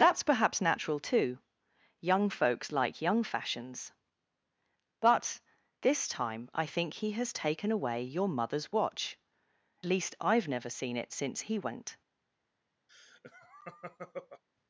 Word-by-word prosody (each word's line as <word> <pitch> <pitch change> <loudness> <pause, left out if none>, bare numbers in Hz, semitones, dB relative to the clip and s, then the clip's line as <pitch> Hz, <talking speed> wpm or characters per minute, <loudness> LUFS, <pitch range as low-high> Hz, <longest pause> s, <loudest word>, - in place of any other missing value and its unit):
That's 350 +2 +8
perhaps 235 -10 +4
natural 165 -3 +2
too. 145 - +1 0.6
Young 190 +4 +3
folks 125 -7 +1
like 130 +1 0
young 200 +7 +4
fashions. 125 - -4 1.1
But, - - +4 0.4
this - - +3
time, 115 +2 -4
I 160 - 0
think 170 0 -2
he 215 -1 -3
has 245 0 -1
taken 155 +7 -1
away 125 - 0
your 175 +11 -1
mother's 145 +1 -2
watch; 215 +1 -1 0.7
least, 185 0 0
I've 225 -4 +3
never 125 -3 -3
seen 120 0 -5
it 120 - -5
since 140 -3 -3
he 220 -1 -3
went. - - -7
160 Hz, 120 wpm, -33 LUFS, 125-210 Hz, 1.1 s, That's